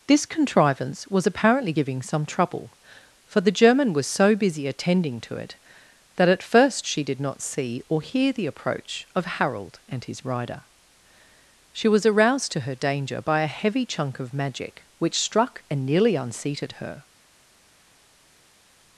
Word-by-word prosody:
This 290 +1 +6
contrivance 170 - +1
was 195 0 +1
apparently 215 - +2
giving 135 -5 -3
some 150 +3 -3
trouble, 175 +3 -3 0.5
for 210 - +1
the 215 - +4
German 235 +3 +6
was 140 -3 -1
so 200 +2 +4
busy 180 -9 -2
attending 150 -4 -1
to - - -10
it - - -12 0.6
that 180 -1 +5
at 185 0 +4
first 245 0 +4
she 150 - -2
did 140 -1 -6
not 135 -1 -6
see 125 -3 -5
or 155 -1 0
hear 265 - 0
the 215 -10 -4
approach 135 - -6
of - - -1
Harold - - -4
and 125 -3 -9
his 120 +2 -12
rider. 120 -2 -6 1.1
She 220 - 0
was 215 +1 +4
aroused 220 +5 +4
to 165 - -3
her 135 +1 -7
danger 140 -1 -3
by 155 0 +1
a - - 0
heavy 215 - -2
chunk 145 - -5
of 130 -2 -10
magic 140 -2 -7
which 165 -1 0
struck 225 +3 0
and 140 -4 -3
nearly 190 - +3
unseated 140 +5 -6
her. - - -13
160 Hz, 160 wpm, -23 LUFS, 140-215 Hz, 1.1 s, This